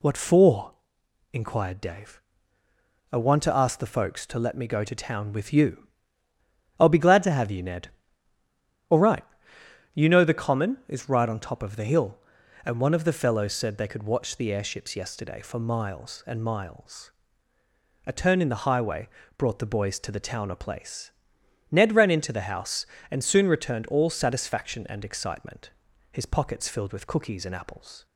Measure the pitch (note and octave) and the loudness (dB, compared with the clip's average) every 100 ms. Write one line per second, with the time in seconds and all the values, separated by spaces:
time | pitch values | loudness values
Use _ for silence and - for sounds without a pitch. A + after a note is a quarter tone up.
0 | C#3+ - - E3+ F#3+ G#2 - _ _ _ | 0 -2 4 8 8 6 -6 _ _ _
1 | _ _ _ A#2+ G#2+ A2+ F#2+ F#2 F#2 E2 | _ _ _ -8 -4 -4 -4 -6 -10 -10
2 | - - _ _ _ _ _ _ _ _ | -18 -20 _ _ _ _ _ _ _ _
3 | _ B2 A#2 D3 D#3 C3+ C3 - A#2 B2 | _ -2 2 2 2 2 0 -2 -4 -2
4 | F#2 - - B2+ A#2 - A#2+ G#2+ G#2 - | -2 -6 -8 -4 -4 -4 -4 -4 -4 -8
5 | - G#2+ G#2 G#2 - D3 C#3 - _ _ | -6 -6 -4 -6 0 2 2 0 _ _
6 | _ _ _ _ _ _ _ _ D#3+ D#3+ | _ _ _ _ _ _ _ _ 6 6
7 | F3 F#3+ F3+ C#3 G#2 F#2+ F2+ F2+ - _ | 8 6 6 0 0 -4 -6 -8 -12 _
8 | _ _ _ _ _ _ _ _ _ D#3+ | _ _ _ _ _ _ _ _ _ 4
9 | G#3 - _ _ _ - - - _ - | 4 2 _ _ _ -20 -20 -20 _ 2
10 | D#3 F3+ E3 D#3 - C3+ F3+ C4+ - C3 | 6 8 6 2 2 2 2 -2 -8 -10
11 | - B2+ A#2 A2 - C3 G#2 G#2+ G#2+ D#3+ | 0 2 2 -2 -8 -8 -8 -6 2 2
12 | G#2 - _ _ _ - - A#2 C3+ E3 | 2 -8 _ _ _ -12 -6 0 2 2
13 | D#3+ D3 B2+ A2 G#2 - A2+ G#2 G#2 A2+ | 0 0 0 2 -2 -2 -4 -4 -6 -6
14 | G#2 A#2+ - - A2+ G2+ G2+ G2+ - G2 | -4 -4 -4 -6 -4 -2 -4 -10 -10 -10
15 | F#2 - - - - A#2+ A#2 A#2 G#2 D#2+ | -10 -12 -12 -14 -10 -6 -2 -2 -4 -8
16 | - - - A2+ A2+ A2 F#2 - - - | -14 -16 -10 -6 -4 -4 -8 -14 -20 -20
17 | - _ _ _ _ _ _ _ _ _ | -20 _ _ _ _ _ _ _ _ _
18 | - - F3+ F#3 D#3 A2+ C#3 B2 A2 D#2 | -10 0 2 4 2 0 0 0 0 -6
19 | - - - - B2+ G#2 G#2+ A2+ G2+ - | -10 -20 -20 -2 -2 -2 -4 -2 -2 -4
20 | - G2+ - A#2 G2+ F2+ - - - - | -8 -8 -6 -6 -6 -8 -8 -10 -12 -16
21 | - _ _ _ _ _ _ D#3+ A3 A3 | -16 _ _ _ _ _ _ 2 4 6
22 | G3+ D#3+ - A2 F#2 F#2 - - - - | 4 4 0 -6 -4 -6 -6 -8 -10 -18
23 | - C3 - F#3+ G3 D#3 - A#2 A2+ C#3+ | -8 -4 2 4 4 2 0 -6 -2 0
24 | D#3+ - B2+ B2+ - A2 - A#2+ - G#2+ | 0 0 -2 -2 -4 -6 -6 -12 -10 -10
25 | G2+ - F#2+ - - - - _ _ _ | -10 -8 -8 -8 -12 -18 -20 _ _ _
26 | _ - - - C3+ - - - G2+ - | _ -10 -2 -2 -2 -6 -6 -6 -6 -8
27 | - D#3 - G2 F#2 F2+ - - - - | -4 -4 -4 -10 -8 -10 -12 -18 -20 -20
28 | _ | _